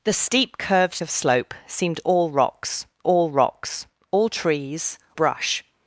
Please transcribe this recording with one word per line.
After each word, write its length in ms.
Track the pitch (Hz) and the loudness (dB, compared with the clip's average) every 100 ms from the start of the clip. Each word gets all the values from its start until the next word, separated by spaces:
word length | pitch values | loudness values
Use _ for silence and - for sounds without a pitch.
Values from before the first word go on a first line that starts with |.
The 100 | - | -2
steep 440 | - - 247 254 - | -2 0 0 0 -6
curved 460 | - 190 180 - | 0 2 2 -2
of 80 | 165 | -6
slope 440 | - 147 123 - - - | -2 2 2 0 -14 -14
seemed 340 | - 175 156 - | -4 -4 -2 0
all 240 | 180 170 | 2 2
rocks 560 | 139 127 _ - - - _ - | 2 0 _ -10 -10 -12 _ 0
all 240 | 180 165 | 2 2
rocks, 560 | 139 123 _ - - - _ _ | 2 2 _ -12 -12 -16 _ _
all 160 | 190 226 | 0 0
trees, 680 | - 170 147 139 160 - - _ | 0 -2 -2 -4 -8 -8 -10 _
brush. 500 | - 156 - - - - _ | 0 0 0 -4 -4 -8 _